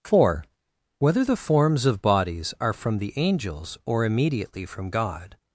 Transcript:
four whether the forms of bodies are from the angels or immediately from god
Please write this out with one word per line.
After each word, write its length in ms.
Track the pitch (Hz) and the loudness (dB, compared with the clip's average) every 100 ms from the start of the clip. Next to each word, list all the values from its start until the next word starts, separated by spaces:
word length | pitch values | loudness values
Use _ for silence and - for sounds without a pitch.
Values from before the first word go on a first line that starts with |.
four 420 | - 202 110 78 - _ _ _ _ _ | 4 4 4 2 -8 _ _ _ _ _
whether 260 | 143 196 | 2 2
the 140 | 262 - | 0 -2
forms 480 | - 151 156 151 | 2 4 4 4
of 160 | 131 104 | 2 2
bodies 540 | 107 98 90 85 82 - | 2 2 2 -6 -10 -4
are 140 | 117 | -4
from 240 | - 117 104 | -2 -4 -4
the 160 | 101 | -4
angels 640 | - 175 185 104 76 82 - | -2 0 0 -4 -10 -12 -12
or 180 | - 117 | -4 -2
immediately 640 | 113 110 156 123 95 95 | 0 2 0 -2 -6 -10
from 280 | 92 - 95 | -12 -10 -6
god 480 | 113 110 80 90 - _ | -4 -4 -6 -14 -20 _